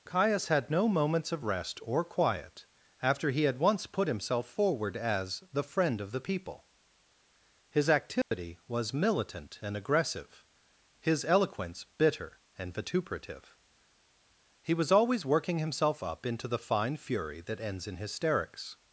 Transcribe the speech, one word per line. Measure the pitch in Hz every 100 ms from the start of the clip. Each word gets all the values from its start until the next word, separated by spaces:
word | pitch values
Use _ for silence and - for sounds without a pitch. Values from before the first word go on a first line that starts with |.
Caius | - 180 214 202 -
had | 151 117
no | 156 226
moments | 180 151 160 -
of | 160
rest | 113 92 85 -
or | - 135
quiet | 170 - 147 95 - - - _ _ _
after | 127 139 151
he | 131
had | 147 127
once | 175 214 -
put | - 185
himself | 110 - 120 -
forward | - 202 127 104 95
as | 113 101 92 - -
the | 139
friend | 139 - 175 107
of | 101
the | 127
people. | - 185 - - _ _ _ _ _ _ _ _ _ _ _
His | 151 147
activity | 156 - - - 92 87 82 -
was | 117 113
militant | 135 208 170 104 87 71 -
and | 104 101
aggressive, | 101 151 160 90 - - _ _ _ _ _ _
his | - 156
eloquence | - 190 196 - 87 85 - -
bitter | 156 - 80 - _ -
and | 92
vituperative. | 98 - 90 85 87 - 71 - _ _ _ _ _ _ _ _ _ _ _
He | -
was | 165 156
always | 196 233 247
working | 143 156 165 170
himself | 156 - 156 151
up | 90 80
into | 123 117 120
the | 120
fine | - 107 113 151
fury | - 113 78 76
that | 85 110
ends | 110 95 92
in | 90
hysterics. | 104 - 160 131 82 - - - _